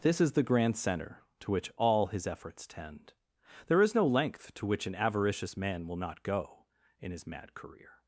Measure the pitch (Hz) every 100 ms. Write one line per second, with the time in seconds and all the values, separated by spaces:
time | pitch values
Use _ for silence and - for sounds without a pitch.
0 | 156 170 156 147 131 123 117 110 101 87
1 | 78 - _ _ - 95 - - 117 107
2 | 95 101 90 82 - - - - 78 76
3 | - _ _ _ _ - - 165 214 226
4 | 165 127 151 - - - 101 104 - 92
5 | 113 104 101 98 90 - 98 90 82 87
6 | 90 - - 98 76 - _ _ _ _
7 | 92 87 82 76 - - - - - -